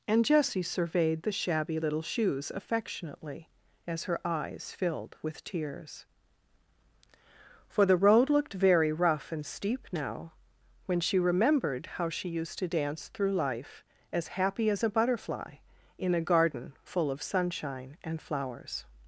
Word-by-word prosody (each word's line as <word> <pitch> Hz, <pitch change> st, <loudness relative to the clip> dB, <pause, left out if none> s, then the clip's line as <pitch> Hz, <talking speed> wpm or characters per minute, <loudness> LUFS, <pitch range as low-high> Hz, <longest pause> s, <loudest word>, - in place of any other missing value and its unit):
and 225 Hz, +2 st, +4 dB
Jessie 290 Hz, -10 st, +4 dB
surveyed 165 Hz, -2 st, 0 dB
the 215 Hz, -, 0 dB
shabby 160 Hz, -4 st, 0 dB
little 155 Hz, 0 st, -1 dB
shoes 160 Hz, -, -1 dB
affectionately, 170 Hz, -8 st, -5 dB, 0.4 s
as 165 Hz, -1 st, -4 dB
her 170 Hz, -2 st, -2 dB
eyes 165 Hz, -3 st, -4 dB
filled 175 Hz, -4 st, -3 dB
with 155 Hz, 0 st, -6 dB
tears; 155 Hz, -8 st, -7 dB, 1.6 s
for 205 Hz, -, +4 dB
the 185 Hz, -1 st, +6 dB
road 215 Hz, +8 st, +7 dB
looked 290 Hz, -5 st, +2 dB
very 180 Hz, -5 st, +5 dB
rough 165 Hz, -2 st, +1 dB
and 150 Hz, -2 st, -4 dB
steep 230 Hz, -, -4 dB
now, 165 Hz, 0 st, -5 dB, 0.5 s
when 180 Hz, -2 st, +1 dB
she 185 Hz, +2 st, +2 dB
remembered 180 Hz, -, +2 dB
how 170 Hz, -2 st, -1 dB
she 180 Hz, +2 st, -4 dB
used 165 Hz, -1 st, -5 dB
to 185 Hz, -, -1 dB
dance 150 Hz, -2 st, -2 dB
through 195 Hz, -1 st, -1 dB
life 135 Hz, -7 st, -3 dB, 0.3 s
as 175 Hz, +2 st, -3 dB
happy 195 Hz, +4 st, +2 dB
as 205 Hz, +2 st, -1 dB
a 225 Hz, -, +4 dB
butterfly 230 Hz, +3 st, -1 dB, 0.4 s
in 180 Hz, -1 st, +1 dB
a 170 Hz, -, +2 dB
garden 165 Hz, -7 st, +2 dB
full 165 Hz, -6 st, -1 dB
of 135 Hz, +2 st, -5 dB
sunshine 145 Hz, -6 st, -3 dB
and 160 Hz, -1 st, -4 dB
flowers. 135 Hz, -5 st, -5 dB
170 Hz, 145 wpm, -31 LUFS, 155-195 Hz, 1.6 s, road